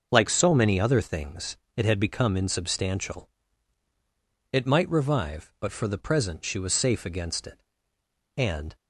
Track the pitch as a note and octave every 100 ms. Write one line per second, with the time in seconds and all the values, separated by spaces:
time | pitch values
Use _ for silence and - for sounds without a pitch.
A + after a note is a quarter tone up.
0 | _ A#2+ A2 - F3 D3 A2 F#2+ A2+ C3
1 | - D#2+ D2 F2 - - _ - G#2+ G2+
2 | G#2 - A#2+ F#2+ F#2+ - F2 - F#2+ F#2+
3 | - - - _ _ _ _ _ _ _
4 | _ _ _ _ _ C3+ B2+ D3 F3 D#3+
5 | C3+ C#3+ D#2 D2+ - _ G2+ - A2 G2
6 | - D#3 G2+ D#2 - G2 F#2 - C3 G#2+
7 | F#2+ F2 E2+ - - - _ _ _ _
8 | _ _ _ - A#2 D2+ E2 -